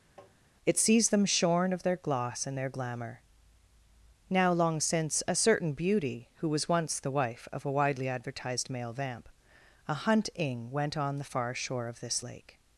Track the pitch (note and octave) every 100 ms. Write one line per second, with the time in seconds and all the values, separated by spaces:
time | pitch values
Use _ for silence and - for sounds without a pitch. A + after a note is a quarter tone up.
0 | _ - - _ _ _ - E3 - A3+
1 | A3 G#3 G3 - F3 E3+ F#3 F3+ F3+ F3+
2 | - C3 B2 - C#3 C3+ C3 C3 B2 A#2+
3 | A#2 A#2 _ - - _ _ - _ -
4 | - _ - F#3 F3+ F3 E3 D#3 - E3
5 | D#3 - - F3+ A3+ A3 E3 C3+ F3 G#3+
6 | C#3 A#2+ - _ E3 D3 - E3+ D#3 -
7 | C#3 C#3 A#2+ A#2+ - C#3 C#3+ C#3 C#3+ C3
8 | C3 B2+ B2+ - B2+ B2 - C3 A#2 A#2
9 | C3+ A#2 - - _ - - _ - D3
10 | - A3 G#3 - D3 A#2+ A#2 C#3 D3 D#3
11 | C#3 C#3 C#3 C3+ A#2+ B2+ - B2+ A#2 A#2
12 | A#2+ - A#2+ A#2 - _ _